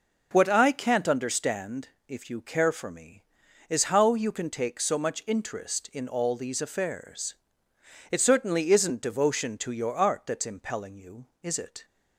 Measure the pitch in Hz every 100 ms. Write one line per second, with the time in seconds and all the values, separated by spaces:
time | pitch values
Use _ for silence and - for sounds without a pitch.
0 | _ _ _ 190 185 208 254 - 233 233
1 | 175 135 120 - 135 104 98 127 127 _
2 | _ 127 - 117 - 160 160 156 110 82
3 | 82 101 _ _ _ _ _ 156 - 190
4 | 220 233 214 196 165 - 123 - - 151
5 | 160 160 - 220 214 - - - - 143
6 | 127 123 120 120 127 127 147 - 180 104
7 | - 95 - - _ _ _ _ - -
8 | - 180 - 262 214 165 160 202 190 120
9 | 127 110 147 - 131 107 127 117 113 131
10 | 196 - - 117 117 95 - 117 98 98
11 | 90 110 127 _ 175 165 - - - _
12 | _